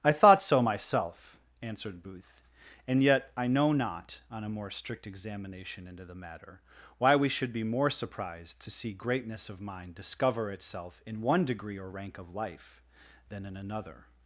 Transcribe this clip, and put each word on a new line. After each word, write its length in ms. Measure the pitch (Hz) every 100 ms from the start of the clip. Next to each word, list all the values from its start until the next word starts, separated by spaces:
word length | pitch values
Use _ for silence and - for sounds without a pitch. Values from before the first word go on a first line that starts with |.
"I 80 | 151
thought 300 | 151 208 190
so 220 | - 139
myself," 760 | 117 104 - 127 85 - - - _ _
answered 400 | 113 107 110 90
Booth; 400 | 92 92 - - _ _ - - -
"and 160 | 131
yet 280 | 139 135 - -
I 120 | 123
know 240 | 135 151
not, 500 | 147 113 85 - - _
on 120 | 113
a 60 | 107
more 200 | 107 101
strict 360 | - - 117 104
examination 840 | 95 107 104 95 92 92 - 90
into 180 | 90 90
the 100 | 90
matter, 460 | 87 82 - 92 _ - - _
why 180 | 127 143
we 120 | 139
should 240 | - 127
be 120 | 113
more 260 | 110 120 143
surprised 720 | - 120 - 92 85 85 -
to 100 | -
see 220 | - 117
greatness 560 | 95 117 127 113 110 -
of 100 | 95
mind 360 | 101 92 90 82
discover 560 | - - 131 117 107
itself 500 | 98 - 98 87 - -
in 160 | 110
one 220 | 117 170 147
degree 320 | 107 104 98
or 120 | 95
rank 300 | 98 98 95
of 180 | 87
life 480 | 92 107 80 - - _ - - - _
than 160 | 101
in 100 | 98 95
another. 500 | 98 107 92 64 - _